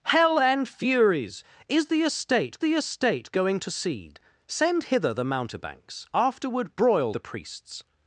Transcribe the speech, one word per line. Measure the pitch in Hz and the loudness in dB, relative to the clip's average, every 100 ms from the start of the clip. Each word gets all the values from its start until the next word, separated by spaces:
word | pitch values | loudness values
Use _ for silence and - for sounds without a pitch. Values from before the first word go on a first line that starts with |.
"Hell | - 320 330 320 | 2 4 4 4
and | 262 269 269 | 2 2 -2
furies! | - 247 254 214 165 101 - - - - | -4 0 4 4 4 -4 -12 -20 -20 -2
Is | 294 | 0
the | 302 311 | 2 0
estate | 320 - - 240 123 - | 0 -2 0 0 0 -2
the | 320 | 0
estate | 233 - - 247 139 - | 0 -2 -2 0 0 -2
going | 190 190 190 | 0 0 0
to | 185 | -4
seed? | - 185 120 82 - _ _ - | -6 -6 -6 -10 -20 _ _ -12
Send | - 320 349 | -2 0 0
hither | - 254 151 | 0 0 0
the | 110 | -2
mountebanks. | 127 135 120 98 78 65 _ - - | -2 -2 -4 -8 -12 -14 _ -18 -4
Afterward, | 180 254 262 262 247 214 - | 0 0 0 -6 -4 -6 2
broil | 247 190 120 | 4 4 2
the | 85 | -2
priests." | - 104 78 - - - - _ | -8 -12 -12 -18 -16 -18 -20 _